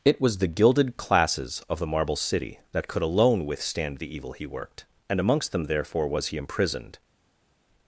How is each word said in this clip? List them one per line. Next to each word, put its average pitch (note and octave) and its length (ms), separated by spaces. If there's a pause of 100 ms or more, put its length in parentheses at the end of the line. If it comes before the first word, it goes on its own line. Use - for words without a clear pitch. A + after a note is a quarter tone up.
It D3 160
was A#2 200
the F#2 80
gilded B2 500
classes D#2 720
of E2 80
the E2 80
marble D#2 300
city - 440 (140)
that E2 140
could - 160
alone F#2+ 420
withstand D2 540
the D2+ 180
evil C2 160
he D2 160
worked, - 380 (240)
and F#2+ 100
amongst B2 320
them E2 160
therefore D2+ 400
was D2 220
he D2+ 100
imprisoned. C#2+ 640 (880)